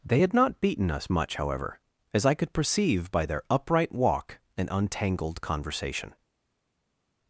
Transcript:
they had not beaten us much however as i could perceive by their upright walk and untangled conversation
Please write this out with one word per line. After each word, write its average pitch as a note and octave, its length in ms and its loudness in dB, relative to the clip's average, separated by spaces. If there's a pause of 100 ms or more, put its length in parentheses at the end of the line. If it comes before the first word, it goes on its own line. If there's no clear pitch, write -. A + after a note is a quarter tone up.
they B2 180 4
had F#3 120 4
not B3+ 300 4
beaten G#2 280 2
us D2 200 -4
much E2+ 260 0
however C#2 440 -4 (340)
as G#2 100 2
i C3+ 100 4
could - 200 -4
perceive D3 580 0
by E2 140 0
their D2+ 240 -4
upright E3 420 0
walk G#2+ 480 0 (160)
and F#2 160 -2
untangled F#2+ 720 -2
conversation C#2+ 760 -6 (1120)